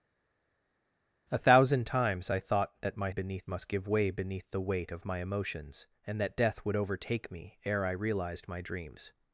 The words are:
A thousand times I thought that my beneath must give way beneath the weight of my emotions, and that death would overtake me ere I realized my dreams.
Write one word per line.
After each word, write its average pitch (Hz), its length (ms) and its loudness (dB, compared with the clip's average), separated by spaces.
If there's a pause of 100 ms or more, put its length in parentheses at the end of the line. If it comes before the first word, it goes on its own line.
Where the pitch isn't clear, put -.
(1300)
A 127 80 0
thousand 131 480 8
times 107 440 0
I 95 100 0
thought - 400 0
that - 160 -2
my 98 140 -2
beneath 95 400 -6
must 92 220 -6
give 98 220 -4
way 104 200 4
beneath 95 420 -6
the 95 100 -2
weight 92 280 -2
of 85 140 -8
my 92 160 -4
emotions, 90 680 -6 (200)
and 107 160 -4
that 98 160 -2
death 113 260 2
would 104 140 0
overtake 104 520 -2
me 90 360 -14
ere 101 200 0
I 92 60 0
realized 92 560 -2
my 90 140 -6
dreams. 85 500 -10 (220)